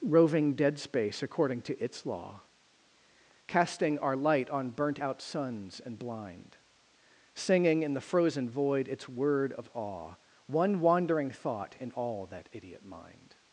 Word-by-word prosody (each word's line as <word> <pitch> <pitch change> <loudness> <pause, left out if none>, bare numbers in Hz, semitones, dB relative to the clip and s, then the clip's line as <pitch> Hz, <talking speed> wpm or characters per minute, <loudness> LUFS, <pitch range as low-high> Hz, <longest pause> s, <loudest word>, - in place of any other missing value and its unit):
Roving 160 -3 +6
dead 145 +1 +2
space 120 -7 -2
according 135 -7 0
to - - -5
its - - -6
law, - - -8 1.1
Casting 175 -3 +2
our 135 -1 +1
light 140 -2 +3
on 135 -3 -2
burnt 145 +4 -2
out 140 -2 -4
suns 115 - -7
and 115 -4 -11
blind, 110 -7 -11 0.8
Singing 170 -4 +4
in 145 -2 -1
the 135 - -4
frozen 155 -8 +1
void 140 +1 0
its 135 0 -8
word 135 +1 +1
of 115 -1 -12
awe, 95 -8 -8 0.3
One 175 +6 +2
wandering 170 -4 +4
thought 110 - -6
in 130 -2 -9
all 115 -6 -5
that 90 -1 -15
idiot - - -16
mind. - - -19
140 Hz, 145 wpm, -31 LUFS, 120-155 Hz, 1.1 s, Roving